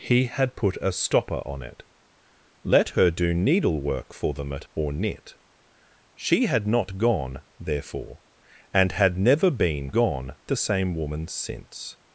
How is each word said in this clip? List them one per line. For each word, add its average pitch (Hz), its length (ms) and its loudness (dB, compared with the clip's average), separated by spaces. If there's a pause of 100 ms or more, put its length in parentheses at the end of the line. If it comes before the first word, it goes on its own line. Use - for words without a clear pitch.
He 127 220 4
had 131 300 -2
put 98 260 0
a 95 100 0
stopper - 540 0
on 69 160 -6
it. 60 220 -14 (800)
Let 127 260 4
her 92 220 4
do 85 240 0
needlework 85 760 0
for 76 200 -2
them 69 180 -6
at 69 120 -6 (100)
or 76 180 -2
knit! 80 440 -6 (800)
She - 320 0
had 120 200 0
not 104 320 0
gone, 73 420 0 (180)
therefore, 69 640 -6 (540)
and 95 180 6
had 95 240 4
never 139 340 4
been 80 420 0
gone 71 420 0 (140)
the 135 80 -2
same 95 400 0
woman 78 320 -4
since. - 680 -10 (180)